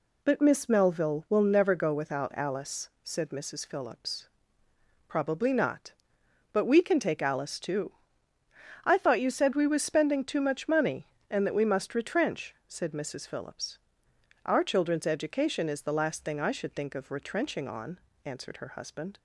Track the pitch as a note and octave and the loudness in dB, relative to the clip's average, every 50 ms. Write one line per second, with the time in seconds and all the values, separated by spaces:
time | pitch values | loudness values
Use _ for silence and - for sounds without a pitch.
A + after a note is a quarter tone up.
0 | _ _ _ _ _ C#4+ D4 - D4 D4 C#4+ - - - A3+ G3+ F#3+ F3+ E3 E3+ | _ _ _ _ _ 2 4 6 6 6 6 4 2 2 4 6 6 4 4 2
1 | D#3+ D3+ D3 D3+ - _ G#3+ G#3+ G#3 G3+ G3+ G3+ G3 G3 F#3 D#3 E3+ D#3 D3+ D3 | 0 0 0 -4 -2 _ 2 4 4 6 6 4 4 4 2 2 2 0 0 -2
2 | D#3 - D3+ C#3+ C#3 - - - C#3+ C#3+ C3 C3+ C#3+ - - - - - _ _ | -4 -4 -4 -4 -4 -4 -4 -4 -4 -2 -4 -4 -6 -8 -10 -10 -10 -12 _ _
3 | _ - - F3 D#3+ - D3 C#3 C#3+ - - D3 - - - C#3+ C3 A2+ - _ | _ -8 -4 -4 -4 -4 -6 -8 -8 -8 -10 -10 -10 -8 -8 -8 -8 -10 -12 _
4 | - - - - - _ _ _ _ _ _ _ _ _ _ _ _ _ _ _ | -10 -10 -10 -10 -12 _ _ _ _ _ _ _ _ _ _ _ _ _ _ _
5 | _ _ - E3 C#3+ - D#3+ E3 A#3 C4 C4+ A#3 E3+ B2 A#2 - _ - _ _ | _ _ -2 -2 -2 -2 -2 0 0 0 2 2 0 0 -2 -8 _ -20 _ _
6 | _ _ _ _ _ _ _ _ _ _ - G#3 G3 A3 C4+ E4+ F4 - F#4 C#4 | _ _ _ _ _ _ _ _ _ _ -2 0 2 6 6 6 6 6 0 2
7 | - F#3 D#3 - D3+ C#3 C3+ C3 C#3 - - - - - F3 G#3 F3+ - _ _ | 2 0 -2 0 0 -2 0 -2 -4 -6 -10 -10 -6 -4 -4 -4 -4 -6 _ _
8 | _ _ _ _ _ _ _ _ _ _ _ - - - - - - - F4+ F#4+ | _ _ _ _ _ _ _ _ _ _ _ -20 -20 -20 -20 -4 2 2 2 4
9 | - E4+ A#3+ F#3+ B3 C4 - - C#4+ C#4 C4 D4 D4 C#4+ D4+ C#4+ - - - D#4 | 6 4 4 4 2 -2 2 2 2 2 4 2 2 2 2 0 -2 2 4 4
10 | D4+ C#4+ D4 C4+ C4 - - D4 C#4 C#4 C4+ - - - D#4+ D#4+ C4+ E3+ C3 B2+ | 4 4 2 -2 -2 -2 -2 0 0 0 -2 -2 -2 0 2 2 2 2 -2 -4
11 | - _ _ _ _ _ - G3+ G3+ F#3+ - G#3 A3 G#3+ G3 G3 - - - A#3 | -12 _ _ _ _ _ 0 0 0 2 2 2 2 2 2 0 -2 -2 -4 -4
12 | A3+ - - E4+ D#4+ A3 - - - - _ _ _ _ - - F3+ D#3+ D3+ D3 | -4 0 2 2 2 2 0 -6 -12 -14 _ _ _ _ -8 -6 -6 -4 -4 -6
13 | D3 - - C#3+ - - - B2 F2+ - - - - - - _ _ _ _ _ | -6 -6 -8 -12 -10 -8 -8 -10 -10 -10 -10 -10 -10 -10 -10 _ _ _ _ _
14 | _ _ _ _ _ _ - _ _ - G3 C4+ F4+ - - G3 E3+ E3 E3+ E3 | _ _ _ _ _ _ -20 _ _ 0 2 2 2 2 2 2 2 2 0 0
15 | - E3 D#3 D3 - D3 - C4+ D4 D#4 - - E3+ D#3 D3 - - D3 D3+ D#3 | 0 0 -2 -2 -4 -6 -2 -2 -2 0 0 -2 -2 -2 -4 -4 -4 -2 0 0
16 | D#3 D#3 D#3+ - _ - D3+ D3 D3+ G3+ C4+ - - D3+ _ - C#3+ C#3 - C3+ | 0 -2 -4 -6 _ -6 -4 -2 -2 -2 -2 -4 -8 -8 _ -6 -6 -6 -8 -10
17 | C3 - C#3 C#3+ _ - - G3 B3+ D#4 - F3 C#3 A#2 A2 A2+ A2 C3+ F3+ - | -8 -8 -10 -8 _ -6 -4 -4 -4 -4 -4 -8 -8 -6 -8 -8 -10 -10 -12 -14
18 | _ _ _ _ _ D3 B2+ B2+ - - - - - B2+ - - - - _ - | _ _ _ _ _ -12 -10 -10 -12 -14 -12 -12 -14 -12 -12 -14 -14 -12 _ -10
19 | D#3 G3 G3+ - | -10 -10 -10 -14